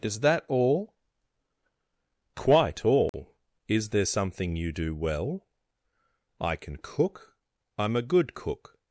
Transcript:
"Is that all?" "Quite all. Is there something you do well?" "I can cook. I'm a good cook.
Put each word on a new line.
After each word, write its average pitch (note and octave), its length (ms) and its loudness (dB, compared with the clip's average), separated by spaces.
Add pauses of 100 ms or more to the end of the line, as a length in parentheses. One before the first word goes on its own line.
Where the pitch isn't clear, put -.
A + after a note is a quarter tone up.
"Is A2 180 -6
that D3+ 260 2
all?" C3+ 480 0 (1400)
"Quite C#3+ 480 4
all. A2 540 2 (300)
Is G#2+ 220 0
there G2+ 180 2
something F#2 500 -2
you E2 160 -2
do D#2+ 240 -4
well?" D#2+ 500 -4 (920)
"I E2 160 -2
can D2 220 -10
cook. - 640 -4 (400)
I'm G#2+ 180 0
a A#2+ 60 0
good D3+ 320 0
cook. - 440 -8 (120)